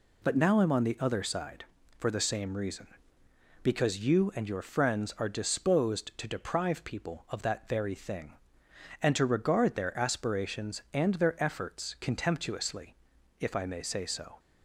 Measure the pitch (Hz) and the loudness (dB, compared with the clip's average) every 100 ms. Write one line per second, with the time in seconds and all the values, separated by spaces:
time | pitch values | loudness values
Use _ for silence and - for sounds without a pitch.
0 | _ _ - 135 170 220 180 131 113 113 | _ _ 0 4 6 6 6 4 2 2
1 | 131 113 - 95 76 - - _ - - | 0 0 -2 -4 -6 -12 -20 _ -20 -4
2 | 117 107 - 107 98 98 98 - - - | -2 0 -2 -2 -4 -2 -4 -6 -16 -20
3 | _ _ _ _ _ - 131 123 120 98 | _ _ _ _ _ 0 0 2 0 2
4 | 113 175 196 - 104 95 - - 135 107 | 4 4 4 0 -4 -4 -2 2 2 2
5 | 104 - 110 104 104 - 185 175 117 104 | -2 -2 -4 -2 -4 -2 4 4 4 -2
6 | - - 110 104 - 165 180 160 - 104 | -6 -12 -8 -8 -2 -2 0 -2 -6 -10
7 | 82 82 - 104 113 107 - 113 104 95 | -8 -12 -10 -4 -2 -2 -2 -2 -2 -6
8 | - 92 73 - _ _ _ - - - | -6 -8 -10 -20 _ _ _ -20 -20 0
9 | 156 139 131 117 147 190 240 - 92 - | 2 4 4 4 4 4 2 2 -4 -2
10 | 123 - 123 101 98 - 104 104 - 139 | -2 0 -2 0 -2 -4 -6 -8 -6 0
11 | 175 180 170 - 151 - - - - - | 0 2 0 2 -4 -2 -8 -8 -12 -6
12 | - 117 - 165 - 98 - 98 85 _ | -4 0 0 0 -4 -4 -6 -8 -14 _
13 | _ _ _ _ - 101 92 87 - 104 | _ _ _ _ -4 -2 -4 -6 -6 -6
14 | 87 - - - _ _ | -4 -8 -10 -18 _ _